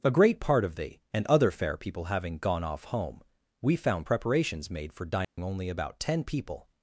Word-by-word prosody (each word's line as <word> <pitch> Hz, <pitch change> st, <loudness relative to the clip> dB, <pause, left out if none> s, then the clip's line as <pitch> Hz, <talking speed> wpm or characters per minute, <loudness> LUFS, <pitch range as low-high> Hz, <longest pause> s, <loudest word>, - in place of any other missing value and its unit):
A 135 Hz, -, +6 dB
great 200 Hz, -, +7 dB
part 140 Hz, -6 st, +4 dB
of 90 Hz, -5 st, -4 dB
the -, -, -8 dB
and -, -, -1 dB
other -, -, +7 dB
fair -, -, -3 dB
people 85 Hz, -, -8 dB
having 90 Hz, -4 st, -3 dB
gone 90 Hz, -3 st, 0 dB
off 75 Hz, -3 st, -6 dB
home, -, -, -5 dB, 0.4 s
we 150 Hz, +7 st, +4 dB
found 95 Hz, -, -1 dB
preparations 115 Hz, -, +1 dB
made 75 Hz, +1 st, -7 dB
for 90 Hz, -, -9 dB
dining 90 Hz, 0 st, -4 dB
only 95 Hz, 0 st, -4 dB
about 90 Hz, 0 st, -5 dB
ten 160 Hz, +1 st, 0 dB
people. 145 Hz, -4 st, -6 dB
95 Hz, 200 wpm, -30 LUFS, 85-140 Hz, 0.4 s, great